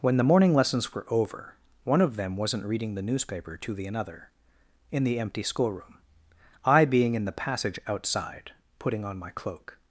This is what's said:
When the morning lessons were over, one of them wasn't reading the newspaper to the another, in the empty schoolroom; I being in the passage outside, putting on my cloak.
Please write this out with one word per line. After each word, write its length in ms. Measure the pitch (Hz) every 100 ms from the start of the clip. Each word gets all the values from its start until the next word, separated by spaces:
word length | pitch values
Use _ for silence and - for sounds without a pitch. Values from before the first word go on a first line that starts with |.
When 160 | 131 127
the 60 |
morning 320 | 127 180 190
lessons 400 | 147 127 127 -
were 100 | - -
over, 460 | 113 110 - - - _ _
one 180 | 123 156
of 140 | 175
them 200 | 107 95
wasn't 300 | 92 107 117
reading 300 | 101 110 113
the 80 | 98
newspaper 520 | 101 131 - 95 82 80
to 180 | -
the 100 | 98
another, 460 | 95 110 107 82 - _ _ _ _ _ _
in 120 | 143
the 160 | 131 120
empty 240 | 110 -
schoolroom; 560 | - - 117 95 - - _ _ _ _ - _
I 200 | - 147
being 280 | 151 127 120
in 120 | 117
the 60 | 101
passage 480 | - - 123 107 -
outside, 680 | - 101 - 104 87 - - - _ _
putting 260 | - 110
on 140 | 101 95
my 100 | 90
cloak. 480 | - 104 90 - - _